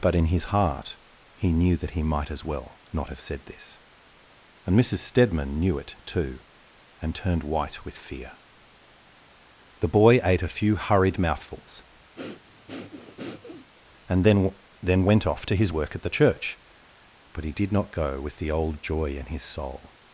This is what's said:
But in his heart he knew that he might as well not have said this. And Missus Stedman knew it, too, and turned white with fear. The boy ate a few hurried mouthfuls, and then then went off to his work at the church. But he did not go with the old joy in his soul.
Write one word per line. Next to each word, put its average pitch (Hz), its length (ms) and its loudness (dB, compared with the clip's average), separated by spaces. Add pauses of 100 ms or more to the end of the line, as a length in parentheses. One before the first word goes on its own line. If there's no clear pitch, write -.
But 85 140 2
in 82 100 4
his 82 200 2
heart 92 520 0 (380)
he 87 180 0
knew 87 240 4
that 71 140 -6
he 82 120 -4
might 76 280 -2
as 73 120 -10
well 69 380 -8 (100)
not 71 180 -6
have 73 100 -10
said - 260 -10
this. - 340 -18 (880)
And 90 100 2
Missus 110 260 4
Stedman 78 580 0
knew 85 200 0
it, - 160 -14 (100)
too, 67 340 -4 (640)
and 80 140 -4
turned 85 280 -2
white 73 400 -4
with 73 140 -12
fear. 65 360 -14 (1500)
The - 80 0
boy 110 360 6
ate 92 200 2
a 90 40 -4
few 104 280 0
hurried 95 420 2
mouthfuls, - 680 -4 (2250)
and 92 180 2
then 98 300 6 (280)
then 92 220 4
went 104 220 6
off - 200 -4
to 107 100 0
his 92 160 2
work 78 240 -4
at - 80 -8
the - 120 -6
church. - 440 0 (760)
But 76 120 -10
he 78 80 -4
did 98 180 -2
not 98 220 0
go 69 280 -2
with 73 180 -10
the 78 120 -4
old 80 320 -2
joy 78 320 -4
in 69 120 -10
his - 160 -8
soul. - 520 -10 (180)